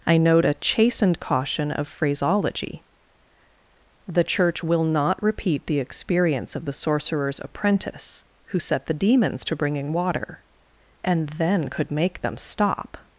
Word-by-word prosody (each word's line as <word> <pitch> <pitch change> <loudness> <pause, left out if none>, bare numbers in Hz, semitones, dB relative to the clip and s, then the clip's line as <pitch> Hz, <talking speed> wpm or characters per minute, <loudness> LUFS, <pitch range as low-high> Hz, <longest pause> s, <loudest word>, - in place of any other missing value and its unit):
I 165 0 +5
note 165 0 +5
a 145 - +3
chastened 215 0 +3
caution 145 +3 -1
of 145 0 -3
phraseology; 150 +7 -1 1.2
the 175 -1 +2
church 175 -1 +1
will 165 0 +2
not 160 +5 +1
repeat 205 -8 -1
the 150 -2 0
experience 160 +1 0
of - - -6
the 140 - -4
sorcerer's 150 -1 -1
apprentice, 205 -2 -2 0.2
who 180 - -2
set - - 0
the 160 - 0
demons 200 - +2
to - - -1
bringing 145 0 -2
water, 175 -1 -3 0.6
and 165 -4 0
then 165 0 0
could 155 - -4
make 160 +5 -1
them - - -4
stop! - - -1
165 Hz, 140 wpm, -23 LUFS, 145-180 Hz, 1.2 s, I